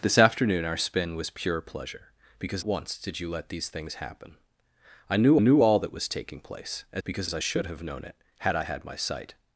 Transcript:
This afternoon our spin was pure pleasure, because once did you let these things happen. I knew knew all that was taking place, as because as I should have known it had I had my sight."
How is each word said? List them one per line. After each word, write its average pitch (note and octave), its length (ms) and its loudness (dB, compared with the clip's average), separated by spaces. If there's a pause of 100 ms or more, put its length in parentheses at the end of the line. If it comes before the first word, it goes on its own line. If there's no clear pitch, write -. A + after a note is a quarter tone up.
This - 160 2
afternoon A2 480 6
our E2 120 -2
spin E2+ 380 -4
was E2 140 -6
pure E2 320 -4
pleasure, - 500 -12 (280)
because F2+ 260 -6
once F#2+ 340 -4
did - 220 -8
you E2+ 100 -6
let E2 200 -6
these E2 180 -8
things D#2 280 -10
happen. - 420 -12 (720)
I G2 80 2
knew C#3 220 8
knew C3 200 8
all G#2+ 200 8
that - 120 -4
was - 160 -8
taking - 320 -8
place, - 440 -12 (100)
as F#2+ 100 -6
because - 260 -6
as - 100 -6
I D#2+ 60 -4
should - 260 -2
have D#2+ 180 -8
known C#2+ 220 -8
it - 100 -14 (240)
had F2 160 0
I D#2 100 -2
had D2+ 200 -8
my C#2 100 -12
sight." - 380 -8 (220)